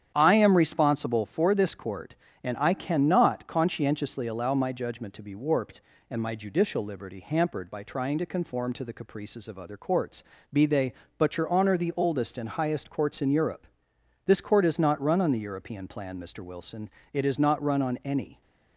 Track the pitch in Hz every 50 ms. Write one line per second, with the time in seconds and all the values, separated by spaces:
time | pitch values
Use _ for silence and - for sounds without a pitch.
0 | _ _ _ 147 151 170 202 220 214 202 190 180 160 - - - 151 147 147 -
1 | - 123 120 113 104 - _ - 160 185 202 196 196 - - - - 117 101 87
2 | - - - _ _ _ _ _ - 127 123 123 143 165 190 - - - 170 147
3 | 139 151 175 233 240 147 113 - - - - 165 160 180 - - 147 139 147 -
4 | 147 131 - 143 120 117 110 117 120 127 139 139 131 131 131 123 123 120 117 -
5 | 117 98 - - 104 104 98 101 123 151 160 127 107 - - - _ _ _ _
6 | _ _ - 117 110 113 113 110 107 104 98 165 208 - - 117 104 104 101 90
7 | 98 92 95 95 - - 147 165 170 - - 101 90 - - 104 101 - - 135
8 | 127 135 147 156 175 _ - 180 170 - - 123 123 123 120 - 131 117 113 -
9 | 110 - - 110 104 101 - 117 104 - 98 95 90 87 104 - - - 185 160
10 | 104 - - - - _ - _ _ _ - 143 151 147 147 139 131 127 - -
11 | - _ _ _ 156 147 - - 160 - 175 185 190 196 190 170 175 165 - -
12 | 170 175 156 139 117 - - 127 113 110 - - 156 151 156 147 - - - -
13 | 151 147 - - 147 135 143 156 160 117 92 - - _ _ _ _ _ _ _
14 | _ _ _ _ _ - 196 - - - 214 208 185 165 151 - 165 147 151 -
15 | 139 147 165 190 185 156 131 110 104 101 98 95 _ - 113 98 95 90 - 110
16 | 98 92 95 90 87 87 - - 92 87 90 87 - - - 110 107 101 _ -
17 | _ _ - 143 135 139 131 - 147 147 151 143 147 147 139 139 135 127 123 117
18 | _ 135 143 139 101 - - _ _ _ _ _ _ _ _